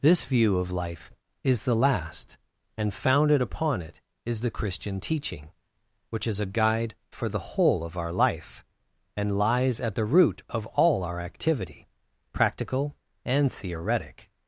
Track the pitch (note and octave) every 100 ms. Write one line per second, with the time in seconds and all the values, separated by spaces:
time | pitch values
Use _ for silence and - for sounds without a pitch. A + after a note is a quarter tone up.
0 | D3 F3 - B2+ A2 F#2 F2+ F2+ F2 E2+
1 | - - _ _ C3+ B2 - A2+ C3+ A2
2 | D#2 - - - _ _ _ - G#2+ -
3 | C3 C#3 D3+ D3 B2+ - D#3+ A2 D#2 -
4 | _ _ - A2+ A#2 - G#2 - G2+ G2
5 | - D#3 - D#2 C#2+ _ _ _ _ _
6 | _ A2 A#2 G2+ G2 G#2 A2 A2+ A#2 -
7 | _ - A2+ G2 - - E3+ F#2 E2 F2+
8 | E2+ F2+ B2 D#2+ - - _ _ _ _
9 | _ - G#2 G2+ G#2+ B2 C3 A#2 A#2+ G#2
10 | G#2+ D#3+ C#3+ - - A#2 G#2+ - E3 A2
11 | F2 F2 F2 - - C#3 F2 - - _
12 | _ _ _ - A2 - G#2+ C3 D3 -
13 | _ _ - C3+ C#3+ - F#2 E2 F2+ A#2+
14 | - - - _